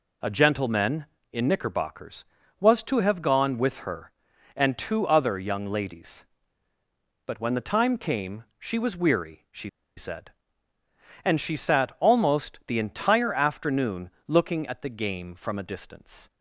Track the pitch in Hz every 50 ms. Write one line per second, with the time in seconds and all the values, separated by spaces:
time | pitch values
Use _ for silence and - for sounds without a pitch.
0 | _ _ _ _ - - 101 110 147 151 147 143 139 117 110 104 101 110 147 160
1 | 147 _ _ _ _ _ - 117 120 127 120 113 - 117 90 92 78 78 - -
2 | 78 80 - - - _ _ _ _ _ _ _ 185 214 240 226 - - - -
3 | 185 202 208 180 151 143 135 135 135 139 131 113 123 135 - - - 98 87 80
4 | - - _ _ _ _ _ _ _ _ _ - 139 135 127 - - - 220 220
5 | 196 - 156 156 131 120 101 95 95 101 98 101 101 101 101 107 101 92 87 82
6 | 80 - - - - _ _ _ _ _ _ _ _ _ _ _ _ _ _ _
7 | _ _ _ _ _ - 117 104 113 117 123 127 - - - 214 240 254 247 -
8 | - 165 135 104 95 92 101 110 - _ _ _ - - - 226 220 240 185 170
9 | 175 165 123 92 82 80 80 _ _ _ _ - - 101 _ _ _ _ _ -
10 | - 95 85 78 - - _ _ _ _ _ _ _ _ _ _ _ _ _ _
11 | _ - - - _ 196 165 147 - - 160 147 - - 156 139 131 - - _
12 | 165 202 247 240 202 147 143 151 - - - - _ - 120 113 110 104 _ -
13 | - - 214 233 240 226 143 131 143 151 143 - - 151 135 139 131 113 95 90
14 | 90 87 _ _ _ - 151 170 170 - 175 160 156 - 127 - - 139 117 104
15 | 110 101 95 90 90 90 87 - - 113 101 101 92 - 95 90 - - 85 -
16 | - - - - - _ _ _